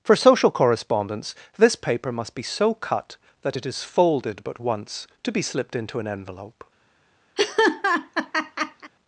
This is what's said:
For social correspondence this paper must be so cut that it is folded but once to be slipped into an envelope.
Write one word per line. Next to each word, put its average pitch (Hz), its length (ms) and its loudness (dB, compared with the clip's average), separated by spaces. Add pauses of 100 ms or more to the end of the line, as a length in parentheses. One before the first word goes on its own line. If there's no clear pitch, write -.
For 220 120 6
social 254 340 6
correspondence 110 840 0 (240)
this 226 160 6
paper 123 360 -4
must 117 220 -6
be - 80 -10
so 220 320 0
cut - 440 -4 (260)
that 135 140 -4
it 131 120 -6
is - 160 -8
folded 143 600 2
but 131 180 -10
once 113 480 -6 (160)
to 254 60 -2
be 208 100 -2
slipped - 340 -4
into 117 240 -4
an 107 80 -6
envelope. 98 580 -10 (2500)